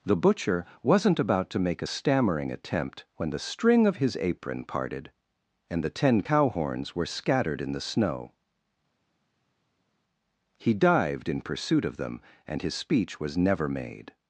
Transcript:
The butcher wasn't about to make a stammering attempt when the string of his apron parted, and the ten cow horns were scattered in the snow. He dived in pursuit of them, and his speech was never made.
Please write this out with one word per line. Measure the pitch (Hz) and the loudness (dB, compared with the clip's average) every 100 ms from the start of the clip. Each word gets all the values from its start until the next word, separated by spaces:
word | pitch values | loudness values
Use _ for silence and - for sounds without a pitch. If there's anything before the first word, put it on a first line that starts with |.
The | - | 0
butcher | 98 185 214 - 87 - - | 2 4 2 -2 -2 -4 -6
wasn't | 117 190 196 156 | 2 4 4 2
about | 110 95 92 | 2 0 0
to | 107 | 0
make | 90 82 | 0 -2
a | |
stammering | - - - 135 110 78 67 | -4 -2 0 2 2 0 -4
attempt | 62 - 92 69 - - _ | -8 -4 -4 -4 -10 -20 _
when | 78 | -4
the | 71 | -4
string | - - 226 240 214 | -8 2 4 6 4
of | 175 | 4
his | 131 - | -2 0
apron | 90 - - 64 | -2 -2 -6 -8
parted, | 62 - 65 67 82 _ _ _ _ _ _ | -6 -4 -4 -8 -12 _ _ _ _ _ _
and | 85 | -2
the | 76 | -2
ten | - 143 113 | 0 4 4
cow | - 151 139 | 2 2 2
horns | 87 71 64 69 | 0 -2 -4 -6
were | 87 82 | -4 -4
scattered | - - 131 85 69 | -4 0 0 0 -4
in | 69 | -4
the | 69 | -6
snow. | - - 98 65 60 _ _ _ _ _ _ _ _ _ _ _ _ _ _ _ _ _ _ _ _ _ _ _ | -2 0 0 -2 -10 _ _ _ _ _ _ _ _ _ _ _ _ _ _ _ _ _ _ _ _ _ _ _
He | - | -2
dived | 104 180 165 80 71 - | 4 4 4 2 -2 -4
in | 69 | -4
pursuit | - 71 - 160 | -4 -8 0 0
of | 76 - | 0 -6
them, | 62 60 - _ - | -8 -8 -16 _ -8
and | 73 | -6
his | 82 | -4
speech | - - 135 90 - | -6 0 0 0 -4
was | 76 76 | -4 2
never | 90 92 76 | 2 2 -2
made. | 67 60 52 - _ | -4 -8 -14 -20 _